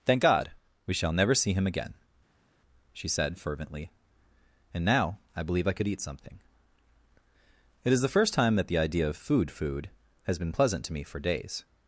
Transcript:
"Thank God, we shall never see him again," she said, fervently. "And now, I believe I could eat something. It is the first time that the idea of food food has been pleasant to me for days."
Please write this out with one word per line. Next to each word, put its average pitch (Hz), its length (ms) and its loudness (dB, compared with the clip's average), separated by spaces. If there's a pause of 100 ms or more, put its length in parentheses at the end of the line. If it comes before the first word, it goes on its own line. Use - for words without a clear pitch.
"Thank 127 180 4
God, 117 280 4 (360)
we 92 60 -2
shall 80 200 0
never 98 220 4
see 101 180 0
him 95 140 2
again," 80 260 -4 (1000)
she - 140 -12
said, 82 320 -2
fervently. 76 520 -8 (800)
"And 87 120 -2
now, 104 340 0 (180)
I 85 60 -6
believe 87 240 0
I 95 60 2
could 101 140 -2
eat 101 140 -4
something. - 380 -12 (1500)
It 127 80 4
is 127 80 4
the 135 160 0
first 208 160 4
time 113 220 4
that 92 120 2
the 85 120 0
idea 80 280 2
of 76 100 -2
food 107 340 0
food 71 400 -6 (320)
has 90 160 -2
been 85 140 -4
pleasant 110 340 0
to - 80 -10
me 73 100 -6
for - 160 -10
days." 82 460 -4 (240)